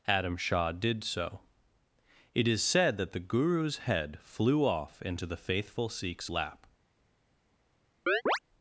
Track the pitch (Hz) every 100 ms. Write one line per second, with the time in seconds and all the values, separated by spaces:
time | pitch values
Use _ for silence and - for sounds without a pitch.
0 | - 98 90 87 - 90 85 87 113 113
1 | - - 85 95 - _ _ _ _ _
2 | _ - _ - 117 110 - 180 175 101
3 | 90 92 90 117 160 175 156 143 - 90
4 | 76 78 - - 113 151 135 85 73 -
5 | 98 90 87 92 - 95 107 - 117 -
6 | 95 85 - 85 76 - - _ _ _
7 | _ _ _ _ _ _ _ _ _ _
8 | 175 254 - - _ _